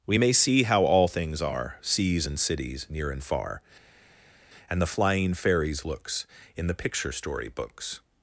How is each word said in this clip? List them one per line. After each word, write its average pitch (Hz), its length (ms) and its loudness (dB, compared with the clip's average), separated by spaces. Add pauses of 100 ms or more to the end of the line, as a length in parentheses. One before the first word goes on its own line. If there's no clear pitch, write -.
We 104 100 2
may 120 160 6
see 131 320 4
how 104 220 4
all 90 220 6
things 78 340 -4
are, 65 400 -4
Seas 87 460 0
and 73 120 -4
cities, 65 520 -4
near 76 220 -6
and 67 120 -8
far, 50 380 -6 (1080)
And 90 140 0
the 87 40 2
flying 95 480 2
fairies' 78 500 0
looks, - 420 -8 (300)
In 87 100 -4
the 85 80 0
picture - 380 -6
story 64 360 -6
books. - 520 -10 (220)